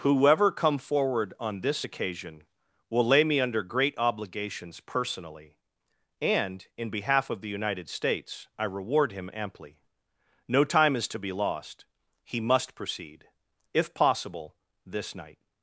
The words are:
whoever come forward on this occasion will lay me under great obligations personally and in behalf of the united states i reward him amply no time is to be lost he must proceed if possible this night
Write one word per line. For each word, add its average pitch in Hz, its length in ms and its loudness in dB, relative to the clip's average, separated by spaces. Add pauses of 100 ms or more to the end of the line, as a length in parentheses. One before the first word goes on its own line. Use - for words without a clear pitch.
whoever 147 500 6
come 151 280 2
forward 131 600 0
on 104 220 -4
this 135 240 -2
occasion 87 640 -6 (440)
will 117 160 2
lay 139 200 6
me 147 160 2
under 110 240 0
great 123 340 -2
obligations 104 800 -4
personally 82 800 -8 (640)
and 117 440 -2 (120)
in 117 120 -6
behalf 120 420 0
of 104 100 -4
the 107 80 -8
united 101 400 -4
states - 580 -4 (100)
i 107 60 -6
reward 107 480 0
him 95 220 -8
amply 95 480 -10 (680)
no 131 160 4
time 151 320 4
is 117 140 -4
to 107 100 -8
be 95 140 -6
lost 92 520 -4 (380)
he - 160 -8
must 123 380 2
proceed 78 500 -10 (480)
if 165 180 0
possible 92 600 -2 (320)
this 101 300 -8
night 78 220 -14 (240)